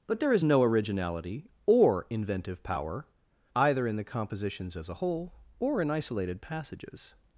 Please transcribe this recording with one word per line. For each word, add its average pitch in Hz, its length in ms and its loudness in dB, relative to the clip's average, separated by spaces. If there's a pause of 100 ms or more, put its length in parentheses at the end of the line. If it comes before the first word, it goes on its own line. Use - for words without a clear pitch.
But 226 120 -2
there 285 140 4
is 175 120 4
no 147 200 6
originality 101 880 0 (160)
or 170 420 6
inventive 98 540 -4
power 87 440 -6 (480)
either 131 320 4
in 107 100 -2
the 104 80 -4
compositions 101 720 -6
as 82 120 -8
a 90 60 -8
whole, 175 380 -4 (260)
or 262 220 0
in 151 100 0
isolated 101 500 -2
passages. - 760 -12 (220)